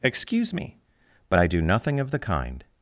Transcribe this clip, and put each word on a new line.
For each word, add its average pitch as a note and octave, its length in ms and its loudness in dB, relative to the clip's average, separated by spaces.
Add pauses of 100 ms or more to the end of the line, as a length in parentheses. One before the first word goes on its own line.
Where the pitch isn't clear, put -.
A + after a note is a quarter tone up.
Excuse G#3+ 500 0
me, D3+ 260 -8 (500)
but F2+ 120 4
I F2 100 6
do E2+ 120 2
nothing A2 400 2
of C3+ 120 -4
the C#3 80 -2
kind." B1+ 440 -4 (180)